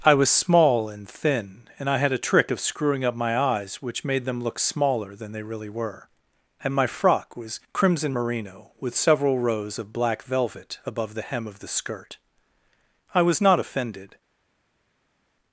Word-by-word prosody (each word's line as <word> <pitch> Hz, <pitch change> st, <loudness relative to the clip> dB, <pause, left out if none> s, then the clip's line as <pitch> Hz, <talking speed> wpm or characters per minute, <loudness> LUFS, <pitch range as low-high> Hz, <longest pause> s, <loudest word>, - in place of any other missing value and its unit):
I 150 Hz, -1 st, +9 dB
was 140 Hz, -2 st, +5 dB
small 150 Hz, -11 st, +6 dB
and 105 Hz, -1 st, -13 dB
thin, 115 Hz, -5 st, -3 dB
and 140 Hz, -, -7 dB
I 140 Hz, -1 st, +2 dB
had 140 Hz, 0 st, +2 dB
a 130 Hz, -, +1 dB
trick -, -, +3 dB
of -, -, -2 dB
screwing 140 Hz, -3 st, 0 dB
up 120 Hz, -1 st, 0 dB
my 120 Hz, 0 st, -1 dB
eyes 115 Hz, -6 st, -1 dB
which 120 Hz, +2 st, -5 dB
made 135 Hz, -2 st, -1 dB
them 125 Hz, -2 st, -3 dB
look 120 Hz, -1 st, -4 dB
smaller 125 Hz, -9 st, 0 dB
than 105 Hz, +1 st, -11 dB
they 110 Hz, 0 st, -8 dB
really 110 Hz, -1 st, -9 dB
were. 110 Hz, -2 st, -7 dB, 0.5 s
And 135 Hz, -, -1 dB
my 135 Hz, -2 st, +3 dB
frock -, -, +1 dB
was 110 Hz, -2 st, -7 dB
crimson 160 Hz, -8 st, +2 dB
merino 120 Hz, -5 st, -5 dB
with 125 Hz, -3 st, -5 dB
several 140 Hz, -5 st, +4 dB
rows 110 Hz, -4 st, -2 dB
of 110 Hz, -2 st, -9 dB
black 120 Hz, -1 st, -1 dB
velvet 130 Hz, -3 st, -3 dB
above 110 Hz, -2 st, -5 dB
the 110 Hz, -, -4 dB
hem 115 Hz, -2 st, -6 dB
of 100 Hz, -1 st, -16 dB
the -, -, -14 dB
skirt. -, -, -4 dB, 1.0 s
I 180 Hz, -, +5 dB
was 170 Hz, +3 st, +3 dB
not 195 Hz, -3 st, +7 dB
offended. 105 Hz, -7 st, -6 dB
120 Hz, 180 wpm, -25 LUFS, 110-140 Hz, 1.0 s, I